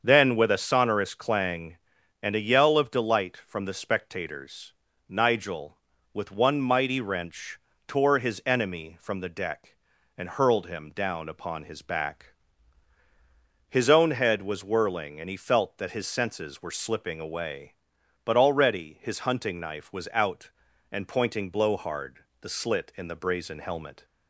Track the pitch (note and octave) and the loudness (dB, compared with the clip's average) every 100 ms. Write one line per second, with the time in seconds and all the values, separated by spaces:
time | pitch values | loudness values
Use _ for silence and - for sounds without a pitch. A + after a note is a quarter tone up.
0 | - C#3+ C3+ A2+ A2+ G2+ - C3 B2 G#2 | 8 8 8 4 4 4 2 2 4 2
1 | G2 - - G#2+ F#2 E2+ E2 E2+ _ _ | 0 -6 -2 0 0 -4 -10 -16 _ _
2 | _ _ G#2 G#2+ G#2+ B2+ D3+ D3+ C#3 C3 | _ _ -4 -2 4 6 6 4 2 -2
3 | A2 A2 F2+ - - G#2 F#2+ F#2 - A2 | 2 2 2 -10 -10 -6 -4 -6 -2 -2
4 | _ F#2+ D#2+ D2 C2+ - - _ _ _ | _ -10 -8 -10 -14 -16 -18 _ _ _
5 | _ F#2+ A#2+ A#2 G2 E2 D2 _ _ _ | _ 2 2 2 -2 -8 -10 _ _ _
6 | _ G#2 G2+ G2+ B2+ C#3+ B2+ B2+ C3 C3 | _ -10 -8 2 2 2 2 2 2 -2
7 | G2+ F#2 E2+ - - - _ _ - C#3 | -2 -4 -4 -10 -14 -14 _ _ -6 2
8 | C#3+ C#3 A#2+ G#2 C3 B2+ G2+ F2 D#2+ E2+ | 4 4 2 -4 -2 0 0 -6 -12 -14
9 | - F#2+ F2+ E2+ F2+ D2 _ _ _ _ | -8 -6 -6 -6 -6 -8 _ _ _ _
10 | _ - F2+ - C3 A2 F2 E2+ D2+ - | _ -14 -12 2 4 4 0 -12 -10 -6
11 | F#2+ E2+ D#2 D#2 F2 D#2+ D2 D2+ - E2+ | -4 -4 -8 -10 -8 -8 -10 -16 -6 -4
12 | D2 D2 - _ _ _ _ _ _ _ | -4 -8 -20 _ _ _ _ _ _ _
13 | _ _ _ _ _ _ _ C3 A#2+ D#3 | _ _ _ _ _ _ _ 2 6 6
14 | E3 B2 A#2+ G#2 G2 G2+ F#2+ A2+ G#2+ F2 | 6 2 2 2 -2 -6 0 2 2 -2
15 | D2+ D2 F2 F#2+ - A#2+ G2 _ F#2+ A2 | -8 -10 -10 -10 0 2 2 _ -8 -6
16 | - - A#2 - D#2 C#2 E2+ - - A2 | -6 -4 -4 -6 -12 -10 -10 -8 -4 -4
17 | F2+ D#2+ D#2+ E2 E2 C#2 D2 _ _ _ | -4 -8 -8 -6 -6 -8 -14 _ _ _
18 | _ _ - A#2 C#3 C#3 C3+ F#2+ D#2 - | _ _ 2 4 6 6 4 2 -10 -12
19 | - G2+ C3 B2+ A2 F2 E2 D2+ - G2 | -8 -4 -2 -2 -4 -6 -8 -10 -10 -10
20 | E2+ A#2 G#2 - - _ _ _ _ G2+ | -4 0 0 -4 -18 _ _ _ _ -8
21 | F#2 B2+ A#2+ A2 F#2+ G2+ G#2+ G2+ E2+ D2+ | -2 0 0 0 -4 0 0 0 -4 -6
22 | C2+ B1+ _ _ - - A#2 G2 - - | -8 -16 _ _ -10 -6 -2 -2 -2 -12
23 | E2+ E2 F#2 F2+ - D#2 - E2+ D2+ - | -10 -4 -2 -2 -4 -10 -8 -8 -10 -18
24 | _ _ | _ _